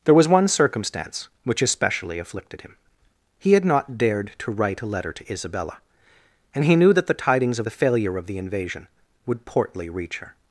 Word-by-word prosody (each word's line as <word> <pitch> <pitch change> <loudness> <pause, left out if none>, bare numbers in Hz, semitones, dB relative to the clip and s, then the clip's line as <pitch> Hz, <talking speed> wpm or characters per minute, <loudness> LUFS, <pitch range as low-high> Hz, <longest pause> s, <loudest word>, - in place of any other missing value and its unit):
There 155 - +8
was 160 -1 +8
one 185 +2 +6
circumstance 120 - -1
which - - -1
especially 85 0 0
afflicted 85 - -12
him. - - -21 0.6
He 195 - +3
had 200 -1 +6
not 140 -7 +1
dared 105 -3 0
to 120 - -5
write 105 -2 -2
a - - -8
letter 95 -4 -5
to - - -14
Isabella; - - -7 0.8
and 145 +2 0
he 170 +2 +7
knew 180 +4 +8
that 180 -2 +2
the - - +3
tidings 125 -2 +1
of 115 - -4
the 115 - -6
failure 110 -6 0
of 90 -2 -8
the 100 -2 -8
invasion 95 -1 -7 0.4
would 120 -1 -5
portly 85 -2 -3
reach 85 0 -7
her. - - -17
115 Hz, 195 wpm, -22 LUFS, 95-145 Hz, 0.8 s, There